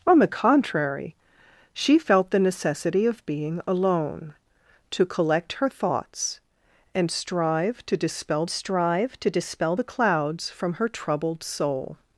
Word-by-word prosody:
On 360 -3 +10
the - - +7
contrary, 155 - +2 0.6
she 305 +3 +5
felt 190 - +4
the 205 - +4
necessity 180 0 +1
of 235 0 -1
being 150 +3 -4
alone, 175 -5 0 0.6
to 190 - +2
collect 170 -2 0
her 270 - 0
thoughts - - -3 0.5
and 180 -3 +1
strive 170 +6 -1
to - - 0
dispel 160 -2 -2
strive 185 +5 -1
to 210 - +1
dispel 175 -2 -2
the 250 +7 -1
clouds 165 - 0
from 175 -2 -4
her 230 +5 -1
troubled 165 -1 -4
soul. 135 - -4
175 Hz, 135 wpm, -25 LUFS, 160-195 Hz, 0.6 s, On